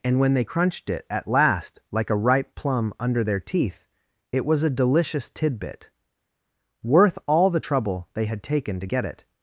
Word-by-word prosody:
And 125 +1 +2
when 135 0 +4
they 125 -3 +2
crunched 175 +7 -1
it - - -4
at - - -4
last - - +2
like 110 +1 -2
a 105 - +2
ripe 125 +5 +2
plum 125 -7 -2
under 120 -2 0
their 100 -2 -1
teeth - - -3 0.4
it 130 0 -1
was 155 0 +2
a 160 - +2
delicious 135 +2 +1
tidbit, 150 -8 -5 0.9
worth 170 - +5
all 170 +6 +5
the 165 -2 0
trouble 105 - -2
they 110 0 -2
had 105 -1 -6
taken 135 -10 -2
to 95 - -7
get 95 - -2
it. - - -10
130 Hz, 185 wpm, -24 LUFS, 110-150 Hz, 0.9 s, worth